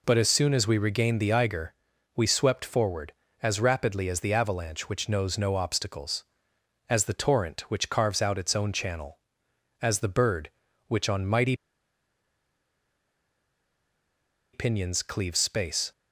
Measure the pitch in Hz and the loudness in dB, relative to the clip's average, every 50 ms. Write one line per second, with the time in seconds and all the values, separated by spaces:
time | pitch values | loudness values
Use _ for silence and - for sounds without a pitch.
0 | _ - 120 117 110 - - - 147 147 139 131 101 107 110 107 101 107 101 117 | _ 4 4 4 4 4 4 4 4 4 4 2 4 4 2 2 2 0 2 2
1 | 113 117 117 107 104 101 107 120 123 113 98 82 80 87 _ _ _ _ _ _ | 2 2 2 2 2 2 4 2 2 0 -2 -4 -8 -8 _ _ _ _ _ _
2 | _ _ _ - 113 107 - - - 131 127 - - - - 127 113 98 87 80 | _ _ _ 0 2 2 2 4 4 2 2 2 -6 -2 0 0 0 0 -2 -6
3 | 73 - _ _ _ _ _ _ - 113 101 101 117 127 131 131 - 113 98 98 | -10 -12 _ _ _ _ _ _ -2 -2 0 2 2 2 2 2 0 -2 0 0
4 | 95 90 90 87 - 104 104 113 117 107 95 90 85 80 80 - - - 104 - | -2 -2 -2 -2 0 0 2 2 2 0 -2 -4 -6 -8 -8 -10 -8 -8 -6 -6
5 | - - 104 101 98 95 92 107 101 98 98 95 90 87 - - - 87 - 82 | -2 -2 0 0 0 0 -2 -2 0 0 0 0 -2 -2 -4 -4 -6 -6 -10 -10
6 | 71 - - - - _ _ _ _ _ _ _ _ _ _ _ _ - 123 110 | -8 -8 -8 -8 -8 _ _ _ _ _ _ _ _ _ _ _ _ -2 0 0
7 | - - 107 - - - 143 117 92 80 - - - - 110 98 - - - - | 0 -2 -2 -2 2 2 2 2 2 -2 -6 -12 -6 -6 -4 -4 -4 -2 0 0
8 | 110 107 98 - 107 101 101 95 87 - - 107 104 104 95 - - 95 85 80 | 0 2 0 0 0 0 -2 -2 -2 -2 -2 0 -2 -2 -2 -4 -4 -4 -6 -8
9 | 76 69 - _ _ _ _ _ _ _ _ _ _ _ _ _ - 117 107 - | -10 -12 -14 _ _ _ _ _ _ _ _ _ _ _ _ _ -2 0 0 0
10 | - 101 92 - 123 117 95 80 78 - _ _ _ _ _ _ _ _ 117 104 | -2 0 2 2 2 2 0 -2 -6 -12 _ _ _ _ _ _ _ _ -2 -2
11 | - - 101 98 95 98 107 117 127 131 127 - _ _ _ _ _ _ _ _ | 0 0 0 0 0 2 2 2 2 2 0 -2 _ _ _ _ _ _ _ _
12 | _ _ _ _ _ _ _ _ _ _ _ _ _ _ _ _ _ _ _ _ | _ _ _ _ _ _ _ _ _ _ _ _ _ _ _ _ _ _ _ _
13 | _ _ _ _ _ _ _ _ _ _ _ _ _ _ _ _ _ _ _ _ | _ _ _ _ _ _ _ _ _ _ _ _ _ _ _ _ _ _ _ _
14 | _ _ _ _ _ _ _ _ _ _ _ - - 123 113 101 92 90 87 - | _ _ _ _ _ _ _ _ _ _ _ -2 0 0 0 0 -2 -2 -2 -4
15 | - - - 110 98 87 85 - - - - 113 92 78 - - - - _ _ | -6 -4 -4 -4 -4 -2 0 0 -2 0 0 -4 -4 -2 -4 -4 -6 -6 _ _
16 | _ _ | _ _